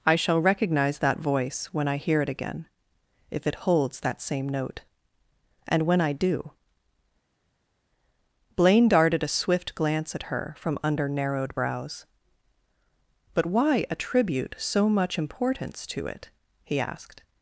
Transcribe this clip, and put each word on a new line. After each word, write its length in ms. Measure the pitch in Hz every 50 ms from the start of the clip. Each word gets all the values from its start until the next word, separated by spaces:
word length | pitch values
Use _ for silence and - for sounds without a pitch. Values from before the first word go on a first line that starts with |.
| _
I 100 | 160 160
shall 240 | 170 - - 165 165
recognize 580 | 160 185 202 - 220 175 160 143 139 143 143
that 220 | - - 139 - -
voice 500 | 156 147 139 135 127 131 - - - -
when 160 | - 151 147
I 100 | 143 139
hear 260 | 139 - 165 156 151 143
it 60 | 139
again, 380 | 135 - - - - 156 160 _ _ _ _ _ _ _ _ _ _ _ _ _
if 160 | - 143 -
it 180 | 156 - - -
holds 360 | 190 175 156 139 127 - -
that 220 | - 127 123 -
same 280 | - - 147 135 135 139
note; 320 | 139 135 131 135 - - - _ _ _ _ _ _ _ _ _ _ _ _ _ _ _ _
and 160 | - - 160 160
when 180 | 160 175 180
I 100 | 165 147
do" 420 | 143 - - 185 165 - - 147 _ _ _ _ _ _ _ _ _ _ _ _ _ _ _ _ _ _ _ _ _ _ _ _ _ _ _ _ _ _ _ _ _ _ _ _ _ _ _ _ _
Blaine 320 | - 175 180 196 233 240 220
darted 340 | 190 160 160 160 170 160 156
a 60 | 143
swift 440 | - - - - 180 175 - - -
glance 420 | - 160 151 156 156 160 - -
at 180 | 151 - - -
her 200 | 123 - - 156
from 200 | - - 170 147 - -
under 240 | 156 151 143 143
narrowed 480 | 139 143 143 139 139 139 135 135 131
brows. 540 | 135 135 127 127 127 123 127 147 - - - _ _ _ _ _ _ _ _ _ _ _ _ _ _ _ _ _ _ _ _ _ _ _ _ _ _
"But 100 | 175 165
why 400 | 170 180 226 277 311 285 208 139 -
attribute 640 | - - - - - 247 247 185 139 131 - - -
so 320 | - - - - 202 202 214
much 300 | 214 202 185 180 - -
importance 680 | 156 147 - - 247 254 262 - 127 - - - - -
to 180 | - - 71
it?" 240 | - - - - - _ _ _ _ _ _ _
he 160 | - 147 139
asked. 420 | 123 - - - - - - - - _ _ _